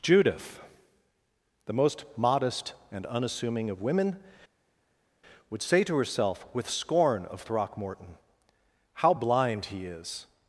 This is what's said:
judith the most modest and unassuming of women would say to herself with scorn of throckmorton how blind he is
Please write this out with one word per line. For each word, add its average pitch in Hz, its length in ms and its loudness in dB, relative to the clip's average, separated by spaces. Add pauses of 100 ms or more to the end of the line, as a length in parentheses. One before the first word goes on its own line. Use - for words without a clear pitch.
judith 156 580 4 (1080)
the 107 60 -6
most 139 320 2 (120)
modest 127 560 0 (180)
and 98 140 -8
unassuming 117 640 -2
of 95 140 -6
women 190 360 0 (1300)
would 107 100 -8
say 180 220 4
to 185 140 0
herself 107 560 0
with 123 160 -4
scorn 139 560 0
of 87 180 -12
throckmorton 98 800 -6 (760)
how 170 200 4
blind 120 540 2
he 95 180 -8
is 85 420 -12 (220)